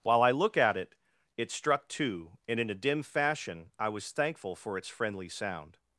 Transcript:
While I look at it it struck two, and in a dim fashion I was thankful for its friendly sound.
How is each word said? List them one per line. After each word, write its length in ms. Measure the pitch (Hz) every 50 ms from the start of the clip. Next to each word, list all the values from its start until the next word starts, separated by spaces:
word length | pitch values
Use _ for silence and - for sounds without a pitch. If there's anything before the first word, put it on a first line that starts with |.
| _
While 200 | 113 117 117 120
I 80 | 123
look 260 | 127 143 190 220 -
at 200 | 165 127 107 98
it 180 | 92 87 _ _ _ _ _ _ _ _ _ _
it 140 | - 117 110
struck 360 | - - - 151 143 139 _ _
two, 480 | - - 151 123 98 85 82 82 90 _ _
and 120 | - 117 113
in 100 | 117 107
a 60 | 101
dim 280 | 95 107 139 147 151 139
fashion 680 | - - 147 143 147 151 - - 104 87 82 82 - _
I 120 | - 107 110
was 220 | 107 104 - -
thankful 440 | - - 147 156 160 - - 95 90
for 220 | - - 110 98
its 120 | 95 - -
friendly 400 | - - 117 107 101 95 92 85
sound. 520 | - - 110 101 90 80 76 82 87 _ _ _ _